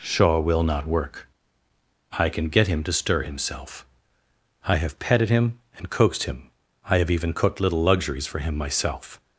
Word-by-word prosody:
Shaw 80 -1 +3
will 80 +1 +1
not 75 -2 -2
work. 80 -2 -4 0.8
I - - +1
can 80 - -4
get 110 +7 +5
him 80 -4 -1
to - - -4
stir - - +1
himself. 70 -2 -7 0.8
I - - +3
have 80 -1 -5
petted 115 -2 +2
him 115 0 +2 0.2
and - - -12
coaxed - - +2
him; 65 0 -9 0.3
I 90 - +2
have 90 -1 +1
even 85 -1 -1
cooked 100 - 0
little 90 -4 +1
luxuries 80 -6 +1
for 75 - -7
him 75 0 -4
myself. 75 -1 -3
80 Hz, 175 wpm, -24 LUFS, 75-90 Hz, 0.8 s, get